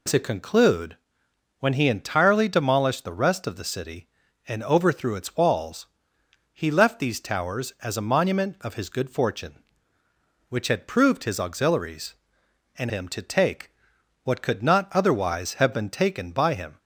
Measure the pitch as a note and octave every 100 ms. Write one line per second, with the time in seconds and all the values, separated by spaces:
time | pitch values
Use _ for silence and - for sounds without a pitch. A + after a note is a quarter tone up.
0 | - C3+ - G2+ - A3 A#3 F2 E2+ -
1 | _ _ _ _ _ _ C3+ C3 D3 G2+
2 | - D#3 F#3 G#3 A3 F3+ C3+ C3+ C3+ B2+
3 | - F2 C#3+ F#3 - F#2 F2 G2 E2 E2+
4 | _ _ _ _ - A2 A2 E3 F3 -
5 | B2 G2+ - - E3+ F#2 D#2+ - - _
6 | _ _ _ _ _ _ D#3 D3+ A3+ -
7 | B2+ A2 - G2+ F2+ G#2+ C3 _ A#2 G#2+
8 | G#2+ C#3 F#3 F#3+ G3 - A#2 - F#2 -
9 | C3 - A#2 - D2+ D2 _ _ _ _
10 | _ _ _ _ _ B2 - G#2+ - A#3
11 | C#4 A3 - G2+ F2+ - D3 D#3 E2 D#2
12 | - _ _ _ _ _ _ - B2 G2+
13 | F#2 - - - D#3+ E2+ - _ _ _
14 | _ _ - B2 - G#2+ B2+ F#3+ F#3+ F3+
15 | F#3+ A#2 F2+ E2+ F2+ - C3+ A#2 G#2 -
16 | G3 F#3+ F2+ F2 D#3+ G#2+ D#2+ C#2+